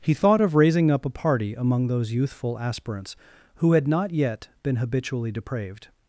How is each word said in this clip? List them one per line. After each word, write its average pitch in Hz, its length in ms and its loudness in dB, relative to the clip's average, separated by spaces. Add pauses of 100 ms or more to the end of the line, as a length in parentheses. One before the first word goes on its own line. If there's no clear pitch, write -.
He 151 120 2
thought 214 260 4
of 190 140 2
raising 160 360 6
up 143 140 0
a 139 60 -4
party 117 440 -2
among 123 340 0
those 120 240 -2
youthful 120 460 -4
aspirants 113 580 -8 (400)
who 165 180 2
had 151 120 4
not 170 260 -2
yet 135 360 -2 (140)
been 139 140 0
habitually 123 540 -4
depraved. 107 600 -8 (180)